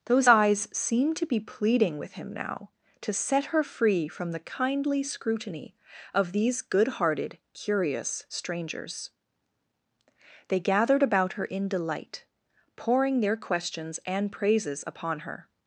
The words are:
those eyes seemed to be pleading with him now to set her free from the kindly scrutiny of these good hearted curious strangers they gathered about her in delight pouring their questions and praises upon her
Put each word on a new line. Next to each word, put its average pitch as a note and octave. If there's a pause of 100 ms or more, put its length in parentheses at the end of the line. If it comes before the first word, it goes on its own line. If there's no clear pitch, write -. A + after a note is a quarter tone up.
those B3
eyes G#3+
seemed C#4+
to D#4+
be A3+
pleading G#3+
with -
him -
now - (300)
to G3+
set C#4
her D#4
free F#3+
from F3
the E3
kindly C#4
scrutiny A3 (380)
of F3+
these A3+
good G3+
hearted D#3 (140)
curious D#3+
strangers - (1400)
they F#3+
gathered A#3
about F#3+
her F#3+
in G3
delight E3 (500)
pouring C4
their G#3+
questions E3+
and G3+
praises G#3
upon D#3+
her - (180)